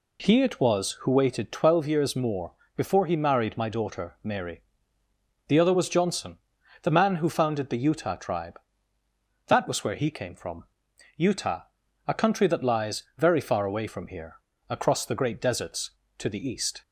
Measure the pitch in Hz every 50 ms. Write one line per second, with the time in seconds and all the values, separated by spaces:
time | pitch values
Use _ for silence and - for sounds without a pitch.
0 | _ _ _ _ - - 220 254 269 240 - - 139 120 107 98 98 - - -
1 | - - 127 135 135 131 - - 110 - - - - 156 165 170 147 147 156 151
2 | 143 123 - 131 127 117 104 92 87 85 _ _ _ _ _ - 127 - - 196
3 | 190 147 175 156 151 147 135 123 113 104 - 117 113 110 104 117 110 101 - -
4 | 87 85 - _ - 107 104 98 90 87 82 - _ _ _ _ _ _ _ _
5 | _ _ _ _ _ _ _ _ _ - 139 156 170 180 180 185 165 - - 175
6 | 175 175 - - - 92 85 _ _ _ _ _ _ _ - - - 165 151 165
7 | 190 202 185 160 160 160 - - 160 156 156 143 135 - 135 120 127 151 151 -
8 | - 104 90 - - - 92 85 82 85 - - _ _ _ _ _ _ _ _
9 | _ _ _ _ _ _ _ _ _ - - 247 - - 131 - - 107 98 -
10 | 143 156 - - 98 87 85 - - 90 82 85 - _ _ _ _ _ _ _
11 | - - _ - 156 202 190 - - 98 85 82 - _ _ _ _ _ _ _
12 | _ - 147 - - 220 220 - 208 170 165 - 127 123 120 110 110 107 104 -
13 | - _ _ - 156 170 175 143 - - 123 107 101 98 98 110 110 101 - 98
14 | 92 - 95 85 80 80 - - _ _ _ _ _ _ 120 - - 156 135 -
15 | - - 120 101 135 120 110 - - 127 113 - 95 85 - - - - _ _
16 | _ _ _ - - 120 98 98 - 135 101 - - - - - _ _